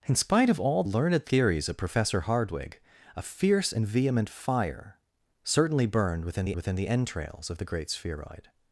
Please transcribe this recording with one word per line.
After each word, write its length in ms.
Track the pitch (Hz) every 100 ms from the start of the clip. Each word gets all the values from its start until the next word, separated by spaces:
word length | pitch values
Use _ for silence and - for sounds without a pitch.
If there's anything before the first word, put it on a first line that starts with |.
| -
In 80 |
spite 340 | 131 - 214 254
of 100 | 165
all 240 | 127 170
learned 440 | 170 104 165 170 -
theories 420 | 131 117 80 73
of 80 | 82
Professor 460 | 92 117 107 98
Hardwigg, 580 | 92 120 101 78 67 - _ - - -
a 60 |
fierce 500 | - - 190 196 180
and 140 | 120 107
vehement 440 | 117 135 120 104
fire 680 | - - 127 90 60 98 - _ _ _ _
certainly 420 | - - 160 147 117
burned 380 | 110 95 82
within 220 | 85 98
the 120 | 95
within 220 | 85 98 92
the 120 | 98
entrails 640 | 120 123 90 76 - -
of 80 | 87
the 80 |
great 240 | 92 85 76
spheroid. 600 | - 87 76 - - _ _ _